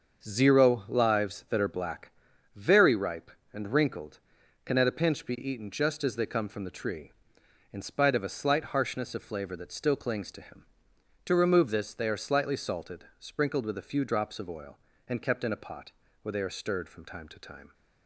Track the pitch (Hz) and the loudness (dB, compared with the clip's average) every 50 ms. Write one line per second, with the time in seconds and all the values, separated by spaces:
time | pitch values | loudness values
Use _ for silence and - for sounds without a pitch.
0 | _ _ _ _ - 110 101 107 135 139 135 135 131 127 123 110 98 - 120 123 | _ _ _ _ -14 -8 0 4 6 6 8 8 8 8 6 2 -4 -2 2 2
1 | 117 113 107 104 104 95 - - - _ 120 104 101 92 - 90 87 85 80 - | 4 4 4 2 2 -2 -6 -14 -6 _ 0 0 0 0 0 -4 -4 -4 -6 -8
2 | - - _ _ _ _ _ _ _ _ _ 104 101 127 190 208 196 151 117 98 | -12 -20 _ _ _ _ _ _ _ _ _ -6 4 6 8 8 8 6 6 4
3 | 98 90 85 85 _ - - _ _ _ - 107 104 101 117 147 151 135 - 85 | 0 -4 -4 -8 _ -18 -20 _ _ _ -10 -8 -6 0 2 2 2 2 -2 -6
4 | 76 76 - - _ _ _ _ _ _ _ _ _ - 127 131 127 127 123 - | -12 -12 -16 -20 _ _ _ _ _ _ _ _ _ 0 2 4 4 4 2 2
5 | 165 170 147 - - - 123 117 - 135 135 117 107 101 - - 147 156 151 - | 0 0 0 0 -4 -6 -6 -6 -4 -8 -6 -6 -8 -10 -2 0 -2 -2 0 -2
6 | - 131 104 113 113 - - 117 107 101 - 101 98 92 - - - 120 90 78 | -2 -2 0 -2 -4 -2 -2 -4 -4 -4 -6 -8 -8 -8 -8 -6 -6 -6 -6 -6
7 | 69 - _ _ _ _ _ _ _ _ _ _ _ _ - 101 95 - _ - | -10 -16 _ _ _ _ _ _ _ _ _ _ _ _ -10 -10 -10 -6 _ 2
8 | 143 143 127 113 95 92 - - - 143 143 160 156 - - 139 127 - - 131 | 4 4 4 2 -2 -4 -8 -2 0 0 0 0 -2 -2 -2 -2 -2 0 -4 -6
9 | 123 - - 107 - - 110 101 98 87 92 82 87 - - - - 151 143 - | -8 -6 -8 -10 -8 -6 -6 -6 -4 -6 -6 -10 -10 -12 -12 -2 0 0 0 0
10 | - 123 110 104 92 - - - - - - - - _ _ _ _ _ _ _ | -2 -4 -4 -4 -6 -10 -14 -16 -18 -18 -20 -20 -20 _ _ _ _ _ _ _
11 | _ _ _ _ _ - 180 175 175 180 180 175 160 113 107 107 104 - - - | _ _ _ _ _ 0 2 4 4 6 6 6 6 4 0 -2 -2 -4 -6 -4
12 | 117 110 107 98 - - 139 143 135 139 143 131 - - 98 85 78 - 90 85 | -2 -2 -2 -4 -2 0 0 2 2 0 -4 -4 -4 -4 -4 -6 -6 -10 -14 -14
13 | - - _ _ - - - - 147 139 - 139 113 107 101 95 - - - 143 | -14 -20 _ _ -20 -12 -2 -2 -2 0 0 -2 -2 -2 -4 -4 -8 -4 -2 -2
14 | 135 113 117 107 107 - - - 101 87 85 78 73 69 - _ _ _ _ _ | 0 0 0 -2 -2 -2 -6 -10 -8 -8 -8 -10 -12 -16 -18 _ _ _ _ _
15 | _ - 127 117 - 143 123 - - 113 104 - - - 82 76 - - _ _ | _ -6 -6 -4 0 -2 -2 0 0 -4 -4 -4 -8 -12 -12 -12 -14 -18 _ _
16 | _ _ _ _ _ 110 98 104 98 90 - - - - 101 92 85 - - 87 | _ _ _ _ _ -4 -4 -2 -4 -4 -6 -8 -6 -4 -4 -4 -4 -8 -14 -18
17 | 82 - - 87 80 76 - - - - 73 71 67 64 _ _ _ _ _ _ | -16 -14 -14 -14 -14 -14 -18 -18 -18 -16 -16 -18 -18 -20 _ _ _ _ _ _
18 | _ | _